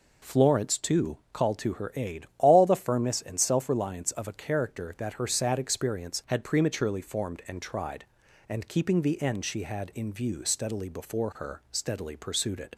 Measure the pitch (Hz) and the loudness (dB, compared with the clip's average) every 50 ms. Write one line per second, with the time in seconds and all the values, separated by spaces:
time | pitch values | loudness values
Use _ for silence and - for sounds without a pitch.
0 | _ _ _ _ - - - 131 131 143 147 110 107 - - - - - 151 170 | _ _ _ _ -20 0 4 6 8 8 6 4 2 -2 -2 -4 0 0 2 2
1 | 120 78 73 - _ _ - - 127 107 107 - - 117 92 - 101 - - 139 | 2 0 -4 -10 _ _ -2 0 0 0 0 -2 -4 -4 -4 -4 -8 -6 -6 -6
2 | 123 95 82 80 - - _ - - 139 160 185 185 180 185 - - - 123 123 | -6 -6 -6 -10 -14 -18 _ 4 8 10 10 10 10 8 4 2 2 0 0 2
3 | 120 123 123 - - - 90 90 - - 127 131 - - 135 117 101 98 92 87 | 2 0 -2 -4 -6 -6 -2 0 2 2 2 0 2 0 0 0 0 -4 -4 -6
4 | 87 - - - 107 107 98 - - - 151 151 127 - _ - 90 82 80 - | -6 -6 -6 -6 -8 -8 -10 -10 -4 -2 -2 -2 -2 -2 _ -10 -10 -10 -8 -6
5 | 113 107 - - 123 110 - - 131 120 127 127 131 - - - - 123 110 92 | -8 -8 -4 -4 -4 -2 0 0 2 2 0 0 0 -4 -2 0 0 -2 -2 -2
6 | 87 85 - - - - 127 120 - - - 151 160 156 - - 120 107 101 95 | -6 -6 -8 -8 -2 -2 -2 -2 0 2 2 4 4 4 2 0 0 0 0 -2
7 | - - - 107 101 90 85 - - - 92 90 - - - 104 85 73 71 - | -6 -4 -4 -4 -4 -4 -6 -10 -10 -10 -10 -8 -8 -6 -6 -4 -4 -4 -8 -10
8 | - _ _ _ _ - - - _ - 110 110 104 - - 170 160 - 185 180 | -14 _ _ _ _ -20 -20 -20 _ -6 -6 -6 -6 0 0 0 2 4 2 2
9 | 147 143 160 - 143 135 117 98 92 - - 110 95 - 110 101 98 90 - 117 | 2 2 0 0 0 -2 -2 -2 -4 -4 -4 -6 -6 -4 -6 -6 -6 -6 -6 -6
10 | 110 107 98 101 123 120 92 71 - - - - 117 110 110 101 95 92 82 - | -6 -6 -4 -4 -4 -4 -4 -2 -2 -4 -2 -2 -2 -4 -4 -4 -6 -6 -8 -12
11 | - - - 110 113 107 - - 76 71 69 - _ _ - - - - 107 - | -10 -4 -2 -2 -2 -2 -4 -8 -10 -10 -10 -14 _ _ -8 -6 -4 -4 -4 -4
12 | 85 76 76 73 - - - - - 117 95 82 76 - - | -6 -8 -10 -10 -8 -4 -4 -2 -2 -2 -4 -6 -8 -12 -12